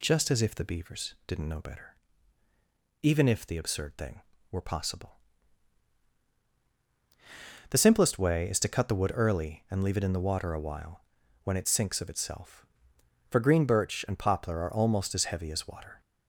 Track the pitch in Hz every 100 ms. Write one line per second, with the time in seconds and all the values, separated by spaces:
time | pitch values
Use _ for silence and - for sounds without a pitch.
0 | - 156 - 123 110 - 107 85 - -
1 | - - - - 78 76 - - - _
2 | _ _ _ _ _ _ _ _ _ _
3 | 147 151 135 107 - 82 76 - 73 -
4 | 69 - _ _ _ 90 - 80 - -
5 | - _ _ _ _ _ _ _ _ _
6 | _ _ _ _ _ _ _ _ _ _
7 | _ _ - - - - - - 214 226
8 | 175 - 92 85 90 101 107 - 123 101
9 | 95 - 110 92 78 78 _ 95 95 98
10 | 95 92 95 95 85 78 76 76 78 80
11 | _ _ _ _ - 92 - - 101 -
12 | 87 78 - 76 87 - _ _ _ _
13 | _ _ _ 123 123 160 135 110 92 -
14 | - 95 - 95 - 82 87 107 113 104
15 | - 95 - 85 80 78 - 87 - -
16 | _ _